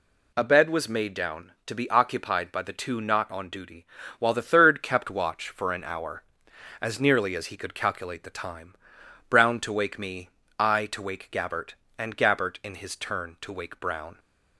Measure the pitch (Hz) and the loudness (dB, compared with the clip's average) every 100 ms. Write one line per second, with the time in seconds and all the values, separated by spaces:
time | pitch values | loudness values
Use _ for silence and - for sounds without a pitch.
0 | _ _ _ - 120 143 160 160 127 113 | _ _ _ -4 6 6 6 0 -2 -4
1 | 104 92 87 80 92 _ - 110 123 117 | -4 -4 -6 -6 -14 _ -12 -8 2 2
2 | 123 123 - 92 87 92 92 95 - 117 | 2 -4 -2 -2 -2 -6 -6 -10 -6 -6
3 | 107 107 107 95 92 95 90 82 _ - | 0 0 0 -8 -8 -12 -14 -18 _ -18
4 | - - 117 117 - 170 160 143 - 127 | -18 -2 0 0 4 8 8 6 0 0
5 | - 95 85 80 - - 92 90 80 82 | 0 -2 -2 -4 -14 -4 -4 -4 -6 -8
6 | 80 82 _ _ _ - - - 117 110 | -8 -10 _ _ _ -20 -20 -6 -6 2
7 | 139 127 98 87 - 104 - - 107 - | 4 4 2 -4 -8 -12 -12 -2 -2 -2
8 | 92 85 90 - 92 82 85 _ - - | -10 -10 -12 -12 -10 -12 -18 _ -20 -20
9 | - - _ 120 117 117 - 104 101 - | -20 -20 _ 8 8 4 -2 0 0 -2
10 | 98 92 90 _ _ - 107 107 107 - | -8 -8 -14 _ _ 0 2 2 0 -6
11 | 98 95 - 98 87 85 - - _ - | -8 -8 -6 -6 -4 -6 -10 -20 _ -10
12 | 113 104 110 101 92 - 107 90 95 - | -10 2 4 4 -2 -6 -14 -12 -12 -10
13 | - 98 85 82 - 92 87 - 90 80 | -6 -6 -6 -12 -12 -10 -10 -6 -6 -6
14 | 78 90 _ _ _ | -8 -16 _ _ _